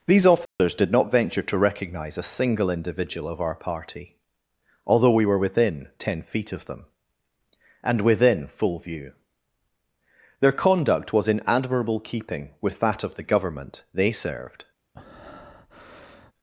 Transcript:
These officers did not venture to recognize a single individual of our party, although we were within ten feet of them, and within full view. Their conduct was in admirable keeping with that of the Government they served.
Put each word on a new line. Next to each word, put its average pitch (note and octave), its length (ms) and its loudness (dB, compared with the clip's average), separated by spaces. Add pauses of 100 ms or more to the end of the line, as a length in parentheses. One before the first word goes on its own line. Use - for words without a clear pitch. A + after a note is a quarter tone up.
These G3 180 6
officers E3 480 2
did F#2 180 0
not A2+ 200 2
venture G#2+ 320 0
to - 140 -4
recognize F2 600 -2
a F2+ 60 -4
single G#2+ 460 0
individual E2+ 580 -6
of E2 120 -8
our E2 160 -4
party, - 640 -10 (680)
although A#2+ 260 6
we A2 140 4
were G2+ 120 2
within F#2+ 520 0 (100)
ten E2+ 220 -4
feet - 300 -6
of F2+ 140 -10
them, - 200 -12 (1000)
and A#2 180 0
within G#2 460 4
full F2 320 -4
view. D#2 340 -12 (1300)
Their C3+ 120 6
conduct C3+ 640 0
was G#2 140 2
in G#2+ 180 0
admirable A#2+ 540 0
keeping F2+ 600 -10
with G2 180 -4
that G#2+ 240 0
of F#2+ 120 -8
the E2+ 80 -12
Government E2+ 600 -4 (100)
they G2 180 2
served. B1+ 540 -4 (1800)